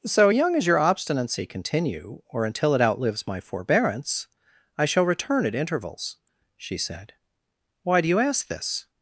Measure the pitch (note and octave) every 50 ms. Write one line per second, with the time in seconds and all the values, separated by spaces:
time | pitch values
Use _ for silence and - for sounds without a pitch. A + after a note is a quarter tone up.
0 | - A3 - - G#3 G3+ G#3+ B3+ D#4+ F4+ F4 D#4 F#3+ F3 E3+ D#3+ D3+ E3+ F#3+ -
1 | - - D3 C3+ B2 A#2 - - F#2+ - - F#2+ F#2 - - D#3 F3 C#3 F2 D2+
2 | - G2 B2 - _ _ - A#2+ A2+ A2 A2+ - - D3+ C#3+ B2 B2 A2+ G2+ A2
3 | B2+ A2+ G#2+ - - - F#2+ F#2 - - - F2+ F2+ - D#3 A3 B3+ F#3+ G2+ A#2+
4 | D3 - - - - _ _ _ _ _ _ _ _ _ _ - D3+ D3 - F3+
5 | F3+ F3 F3 - - - C#4 C4+ F3+ A2 G2+ B2 D#3 E3+ F3 B2 G2+ E2+ - -
6 | - - - _ _ _ _ _ _ _ _ _ - - F#2+ E2+ - - E2+ F2
7 | G2 - _ _ _ _ _ _ _ _ _ _ _ _ _ _ _ F3+ F3+ F3
8 | D#3+ D#3+ F3 G3+ B3 C#4+ C4+ - - _ - - - - - - - _ _ _